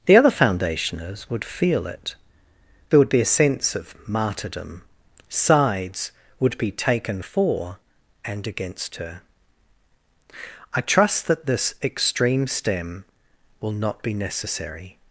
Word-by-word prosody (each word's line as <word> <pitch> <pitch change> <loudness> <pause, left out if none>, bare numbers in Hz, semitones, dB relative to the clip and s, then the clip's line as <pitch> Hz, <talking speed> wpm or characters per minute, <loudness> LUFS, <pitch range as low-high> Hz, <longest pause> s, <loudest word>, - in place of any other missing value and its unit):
The 190 +4 +10
other 270 +4 +8
foundationers 90 - -1
would 115 -3 -5
feel - - -1
it; - - -8 0.7
there 150 - +8
would 140 - +5
be 130 - +4
a - - 0
sense 145 -1 +4
of - - -9
martyrdom. 110 -2 -5 0.5
Sides 100 - +3 0.3
would 130 -2 +1
be 110 -4 -3
taken 105 -3 -2
for 95 - -2 0.4
and 100 +1 -7
against 95 -3 -7
her. - - -11 1.5
I - - +1
trust 200 +2 +3
that 160 -1 0
this 125 -4 +1
extreme 130 +2 +2
stem 90 -6 -3 0.6
will 110 - -4
not 105 0 -5
be 115 - -3
necessary." 95 -3 -5
110 Hz, 125 wpm, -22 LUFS, 95-135 Hz, 1.5 s, The